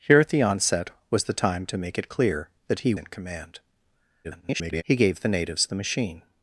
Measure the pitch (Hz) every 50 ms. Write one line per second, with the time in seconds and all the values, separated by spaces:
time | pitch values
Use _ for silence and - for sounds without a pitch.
0 | - - 147 147 151 - - 151 123 104 98 101 - - 95 85 87 - - _
1 | _ _ - 98 - - - - - 98 90 90 92 - - 95 90 90 - -
2 | - _ - - 131 107 80 76 78 _ _ _ _ - 110 - - 131 104 85
3 | 73 - - - 90 90 87 82 80 82 - - _ _ _ _ _ _ _ _
4 | _ _ _ _ _ 80 - 85 - - 82 - 82 82 80 82 - - 135 120
5 | 113 95 87 - - 113 101 87 85 82 80 - - - 95 98 98 - - 135
6 | 120 90 80 82 _ _ _ _